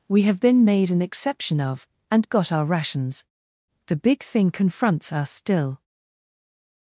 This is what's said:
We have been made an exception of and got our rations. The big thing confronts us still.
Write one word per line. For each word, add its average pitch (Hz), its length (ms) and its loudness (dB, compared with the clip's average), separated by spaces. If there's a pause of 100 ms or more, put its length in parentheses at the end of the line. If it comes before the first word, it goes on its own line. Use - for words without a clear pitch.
We 202 160 4
have 196 200 0
been 247 240 4
made 196 260 2
an 175 120 2
exception - 580 -4
of 135 260 -6 (240)
and 220 180 2
got 196 220 0
our 156 140 0
rations. 147 600 -4 (640)
The 160 100 -2
big 254 260 0
thing 196 280 0
confronts 190 640 -2
us 147 180 -4
still. 143 500 -4 (1040)